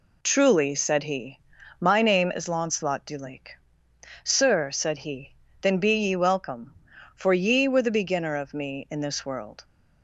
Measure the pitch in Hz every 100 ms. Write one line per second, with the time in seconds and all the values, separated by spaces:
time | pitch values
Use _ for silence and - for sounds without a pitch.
0 | _ _ - - 277 175 143 143 - 151
1 | 147 139 120 139 _ - - - 175 208
2 | 226 190 180 - 175 165 165 - 147 135
3 | - 147 135 131 - - _ _ _ _
4 | - - - - 269 185 139 - 160 151
5 | 156 131 135 _ _ - 196 190 208 220
6 | 202 185 180 190 170 123 117 - _ -
7 | - _ 190 185 196 254 269 262 233 214
8 | 175 180 160 147 139 147 143 135 - 147
9 | 147 143 139 131 107 - _ _ _ _